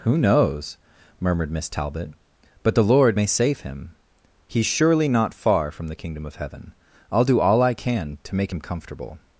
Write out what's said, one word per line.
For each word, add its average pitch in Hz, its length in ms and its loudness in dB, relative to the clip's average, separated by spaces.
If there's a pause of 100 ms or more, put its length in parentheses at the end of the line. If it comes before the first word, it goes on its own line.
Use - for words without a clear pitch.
"Who 123 140 2
knows," 101 600 2 (420)
murmured 85 320 0
Miss 80 180 -6
Talbot, 80 440 -6 (500)
"but 110 100 2
the 113 100 4
Lord 117 360 4
may 104 100 0
save 131 360 -2
him? 69 340 -12 (500)
He's 113 180 0
surely 156 440 2
not 117 260 0
far 82 380 0
from 80 160 -10
the 80 100 -10
kingdom 78 260 -10
of 73 120 -12
heaven. 69 360 -12 (380)
I'll 113 140 2
do 123 160 4
all 104 220 4
I 123 120 2
can 85 480 -4
to - 140 -6
make 98 160 -2
him 85 100 -6
comfortable." 69 580 -10 (220)